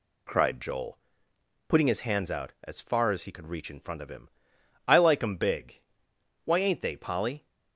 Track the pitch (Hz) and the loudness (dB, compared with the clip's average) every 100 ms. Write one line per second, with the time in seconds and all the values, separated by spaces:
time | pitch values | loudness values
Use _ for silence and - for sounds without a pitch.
0 | _ _ - 92 71 64 - 67 58 - | _ _ -2 2 2 0 -8 -6 -8 -12
1 | _ _ _ _ _ _ _ 156 143 107 | _ _ _ _ _ _ _ 2 4 0
2 | 120 101 92 78 67 _ - - - 117 | -2 -2 -2 -6 -6 _ -14 -12 -2 0
3 | 117 92 - - 80 85 - 73 - 80 | 2 0 -6 -12 -8 -8 -8 -12 -10 -8
4 | 71 64 57 _ _ _ _ _ - 151 | -8 -12 -14 _ _ _ _ _ 6 8
5 | 170 147 110 90 101 80 64 - _ _ | 8 4 0 0 0 0 -6 -20 _ _
6 | _ _ _ _ - 175 196 170 90 73 | _ _ _ _ -2 0 0 -2 -4 -6
7 | - 92 110 - _ _ _ | -4 -2 -2 -4 _ _ _